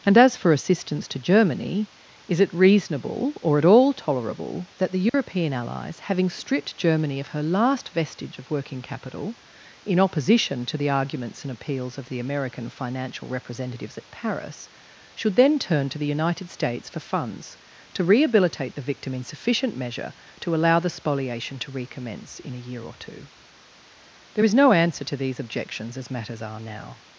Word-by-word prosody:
And 200 +2 +7
as 250 +1 +10
for 175 - +3
assistance 155 0 0
to 135 - -5
Germany, 200 - +3 0.4
is 175 -1 0
it 200 -2 +4
reasonable 185 - +3
or 150 -3 +3
at 150 - +3
all 250 +9 +9
tolerable 145 - -4
that 185 -1 0
the 185 - -1
European 190 - 0
Allies, 125 +6 -7
having 185 -2 0
stripped 275 +10 -4
Germany 155 -5 +1
of 140 - -8
her 150 0 -4
last 225 - +2
vestige 160 -5 -5
of 130 - -16
working 140 -3 -5
capital, 130 - -9 0.5
in 185 -3 +2
opposition 175 - +3
to 155 - -3
the 145 0 0
arguments 135 -3 -3
and 140 - -7
appeals 125 0 -6
of 135 -2 -10
the 125 - -6
American 125 -2 -5
financial 130 0 -7
representatives 125 -1 -8
at - - -14
Paris, - - -7 0.4
should 215 -3 -1
then 285 +4 +6
turn 150 - 0
to 150 - -7
the 150 - -3
United 165 +5 -1
States 120 -6 -4
for - - -8
funds - - -6 0.4
to 185 - -1
rehabilitate 195 - +4
the 145 - -7
victim 135 -1 -6
in 130 0 -6
sufficient 230 - -1
measure 125 -2 -7 0.3
to 170 - -2
allow 165 +1 +5
the 180 +1 -1
spoliation 135 -5 -4
to 145 0 -6
recommence 125 -3 -10
in 130 - -11
a 125 - -11
year 125 -1 -10
or - - -13
two? - - -15 1.1
There 215 - +4
is 220 -1 +4
no 275 +1 +8
answer 165 -4 +3
to 145 - -4
these 130 -2 -4
objections 115 +1 -7
as 130 -1 -10
matters 115 -3 -7
are 110 -1 -9
now. 110 - -13
150 Hz, 175 wpm, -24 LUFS, 130-185 Hz, 1.1 s, as